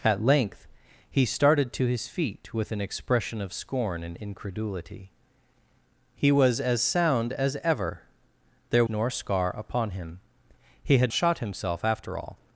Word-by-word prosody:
At 110 -1 +3
length 135 -4 +2 0.4
he 135 - +3
started 145 +1 +4
to 130 - 0
his 125 -1 -1
feet 150 - -5
with 110 -1 -3
an 105 -2 -3
expression 115 +2 -1
of 95 -3 -6
scorn 105 -7 -3
and 85 0 -9
incredulity; 100 -2 -8 1.0
he 145 - +4
was 130 -4 +5
as 120 -2 +1
sound 130 -4 +2
as 135 0 0
ever, 165 -2 0 0.7
there 120 0 +6
nor 110 +2 0
scar 95 -7 -1
upon 110 +1 -3
him; 90 -2 -9 0.6
he 140 - +5
had 125 -2 +2
shot 170 +6 +2
himself 95 -6 -4
after 110 0 -1
all. - - -11
115 Hz, 150 wpm, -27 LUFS, 100-130 Hz, 1.0 s, there